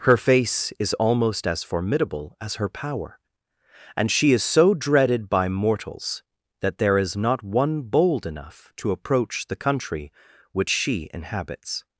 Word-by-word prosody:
Her 125 -2 +8
face 125 0 +3
is 105 -3 0
almost 110 -4 +1
as 85 -1 -1
formidable 80 -4 -3
as 110 -1 -6
her 100 -4 -3
power, 145 +4 -8 0.8
and 110 +1 +1
she 150 -2 +5
is 120 -4 +4
so 175 +6 +6
dreaded 135 - +3
by 95 -1 +2
mortals 105 +3 -3 0.4
that - - -2
there 100 -1 +4
is 95 -1 -2
not 115 +4 0
one 135 +9 0
bold 145 - +2
enough 75 -3 -12
to - - -3
approach 125 -5 -2
the - - -5
country 120 - -3 0.4
which - - -1
she - - 0
inhabits. - - -7
110 Hz, 150 wpm, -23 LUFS, 100-130 Hz, 0.8 s, Her